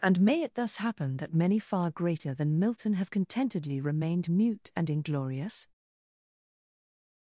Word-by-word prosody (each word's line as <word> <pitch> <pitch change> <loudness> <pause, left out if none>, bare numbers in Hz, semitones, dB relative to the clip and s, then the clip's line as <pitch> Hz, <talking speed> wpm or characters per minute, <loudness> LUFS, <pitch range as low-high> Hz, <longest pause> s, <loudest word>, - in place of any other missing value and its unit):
And 190 -1 +5
may 250 - +6
it 285 -6 -5
thus 240 -3 +2
happen 190 -12 -3
that 150 +4 -8
many 180 +6 +4
far 185 -5 -1
greater 165 -3 -2
than 150 +3 0
Milton 215 +2 +1
have 195 -1 -2
contentedly 190 - -1
remained 160 +4 -1
"mute 210 +5 +1
and 165 -1 -1
inglorious?" 150 - -3
175 Hz, 140 wpm, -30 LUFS, 150-215 Hz, -, may